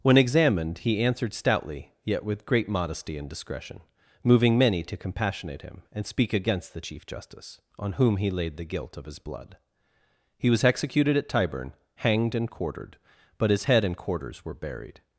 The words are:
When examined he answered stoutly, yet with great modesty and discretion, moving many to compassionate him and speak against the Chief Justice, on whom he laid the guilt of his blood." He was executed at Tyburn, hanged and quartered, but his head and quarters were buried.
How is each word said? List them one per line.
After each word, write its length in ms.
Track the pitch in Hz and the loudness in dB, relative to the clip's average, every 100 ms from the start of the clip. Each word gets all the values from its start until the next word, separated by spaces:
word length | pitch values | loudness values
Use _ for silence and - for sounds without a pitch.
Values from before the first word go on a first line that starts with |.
When 160 | 135 131 | 8 6
examined 600 | 123 151 156 92 82 85 | 6 4 4 2 -2 -2
he 240 | 120 104 | -2 2
answered 300 | 120 120 110 | 0 0 -4
stoutly, 580 | - 135 107 - 71 - _ | -2 0 0 -2 -10 -12 _
yet 200 | - 98 | -2 -2
with 240 | 104 101 - | -2 -6 0
great 200 | 120 104 | 0 2
modesty 520 | 98 85 78 - 76 | -2 -2 -6 -8 -8
and 100 | 73 | -8
discretion, 520 | 76 - - - - _ _ _ _ | -12 -10 -10 -10 -18 _ _ _ _
moving 340 | 120 123 120 117 | 4 6 6 6
many 240 | 127 90 | 4 2
to 160 | 82 95 | -4 -8
compassionate 640 | 92 - 104 - 82 71 | -8 -4 -4 -4 -10 -10
him 220 | - - _ | -12 -16 _
and 160 | 107 - | -8 -6
speak 260 | - 117 | 0 0
against 400 | 104 92 95 - | 0 0 -2 -4
the 80 | 82 | -12
Chief 240 | - 73 | -12 -14
Justice, 560 | - 58 - - - - _ - | -12 -14 -12 -18 -18 -20 _ -8
on 160 | 101 | -6
whom 240 | 85 123 98 | 2 2 4
he 140 | 98 | 0
laid 260 | 90 82 76 | -2 -4 -6
the 80 | |
guilt 320 | 82 90 64 - | -6 -6 -6 -12
of 80 | |
his 140 | 73 71 | -14 -14
blood." 380 | - 64 - - _ _ _ _ _ _ _ _ | -12 -12 -14 -20 _ _ _ _ _ _ _ _
He 120 | 123 | 2
was 140 | 113 | 4
executed 540 | 127 - 139 147 143 143 | 4 2 -2 2 2 0
at 100 | - | 0
Tyburn, 460 | 120 90 67 65 - _ _ | 0 0 -2 -8 -12 _ _
hanged 380 | 120 110 117 | 0 2 2
and 160 | 117 117 | -2 -4
quartered, 460 | - 82 - - - _ _ _ _ | -4 -8 -8 -14 -18 _ _ _ _
but 120 | 110 | 2
his 160 | 101 - | 2 4
head 180 | 120 | 4
and 140 | 101 87 | 2 -4
quarters 480 | - 85 64 - 80 | -4 -4 -4 -12 -14
were 80 | |
buried. 480 | - 76 60 55 - _ | -10 -10 -8 -12 -18 _